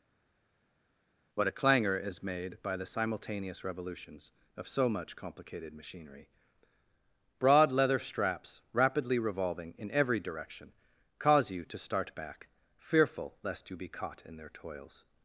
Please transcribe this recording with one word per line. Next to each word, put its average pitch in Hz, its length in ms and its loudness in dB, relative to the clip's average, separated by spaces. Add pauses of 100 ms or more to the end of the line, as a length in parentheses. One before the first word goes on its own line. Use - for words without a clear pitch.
(1300)
What 101 140 4
a 95 40 0
clangor 113 460 4
is 92 240 -6
made 90 400 -6
by 95 140 -2
the 92 80 -4
simultaneous 104 800 -4
revolutions 90 680 -8 (260)
of 104 100 -10
so 127 220 0
much 98 260 -4
complicated 85 580 -10
machinery! 76 560 -16 (1080)
Broad 143 320 8
leather 131 300 4
straps, - 600 -4 (100)
rapidly 127 440 4
revolving 90 600 -2
in 107 160 -8
every 123 260 2
direction, 80 540 -8 (460)
cause 147 300 6
you 90 160 -6
to - 140 -10
start - 380 -4
back, 76 320 -12 (280)
fearful 143 680 2
lest 95 280 -6
you 92 60 -6
be 85 120 -8
caught - 360 -8
in 80 100 -12
their 78 140 -12
toils. 71 560 -12 (200)